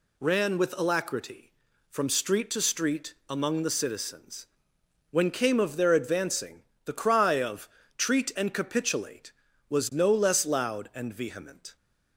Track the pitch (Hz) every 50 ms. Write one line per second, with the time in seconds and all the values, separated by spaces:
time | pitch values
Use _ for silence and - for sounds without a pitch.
0 | _ _ _ _ 135 151 180 202 202 202 190 175 180 175 - - 165 175 175 165
1 | 160 - 135 117 - - - - - _ _ _ _ _ _ _ _ _ - -
2 | 139 131 - - - - 190 214 233 220 - 226 - - - - 165 151 147 156
3 | - - - _ _ - 139 139 143 147 160 160 160 156 - - 151 127 110 98
4 | - - 90 80 - - - - - _ _ _ _ _ _ _ _ _ _ _
5 | _ _ - 160 185 180 180 - 247 262 262 233 208 160 139 160 180 175 170 160
6 | 131 120 165 180 190 180 - - 104 85 78 - _ _ _ _ _ - 147 -
7 | - 220 226 226 208 185 156 135 127 117 104 101 - _ _ _ _ _ _ -
8 | - - 254 269 - - - 190 196 196 - - 175 - - 240 240 - - 120
9 | 95 - - - - - _ _ _ _ _ _ _ _ 147 143 131 - 135 151
10 | 175 202 220 220 202 190 185 - - 151 147 135 123 117 110 104 101 - _ 123
11 | 123 117 104 98 123 107 92 98 80 - - - _ - - _ _ _ _ _
12 | _ _ _